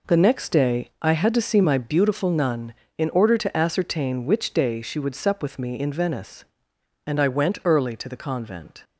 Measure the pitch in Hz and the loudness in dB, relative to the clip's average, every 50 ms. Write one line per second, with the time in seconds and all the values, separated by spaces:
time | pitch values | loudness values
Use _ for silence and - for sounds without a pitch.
0 | _ - 175 165 175 220 262 - - - - 151 135 123 123 120 - _ _ _ | _ 2 4 6 6 4 4 2 -4 0 2 2 4 4 0 -2 -4 _ _ _
1 | - 160 160 151 175 226 220 240 220 - - 208 190 156 139 131 117 113 147 165 | 0 0 0 2 0 0 0 0 -2 2 2 4 4 4 2 0 0 0 2 2
2 | 202 208 202 - - 180 170 156 143 127 120 117 117 117 - _ _ _ _ - | 2 2 0 -2 -2 0 0 0 0 0 -2 -4 -6 -10 -12 _ _ _ _ -4
3 | 160 156 - 175 202 214 233 220 - - - 160 160 170 - - 180 - - 165 | -4 0 2 2 4 4 2 2 0 -2 0 0 0 0 0 -4 -4 -4 -4 -4
4 | 139 131 127 127 120 131 196 233 - - _ 165 139 120 117 113 113 - - 156 | -2 -2 -2 -2 0 0 0 0 0 -2 _ 0 0 0 -2 -4 -8 -8 -8 -4
5 | 139 139 135 - - 151 151 - - 135 - - 123 123 123 - 139 147 139 156 | -4 -4 -6 -2 -2 -2 -2 -2 -6 -8 -6 -6 -6 -6 -4 -4 -4 -4 -2 -2
6 | 175 175 151 107 98 - - - - _ _ _ _ _ _ _ _ _ _ _ | -2 -2 -2 -6 -8 -12 -18 -20 -20 _ _ _ _ _ _ _ _ _ _ _
7 | _ - 143 147 143 139 127 143 143 156 - - _ 175 160 147 131 123 117 - | _ -4 0 0 0 2 2 2 0 0 -2 -2 _ 2 2 2 2 0 -6 -8
8 | - 123 123 - - 139 131 123 117 107 98 85 76 65 _ - - _ _ | -10 -12 -12 -10 -6 -6 -6 -6 -6 -8 -10 -12 -12 -14 _ -20 -20 _ _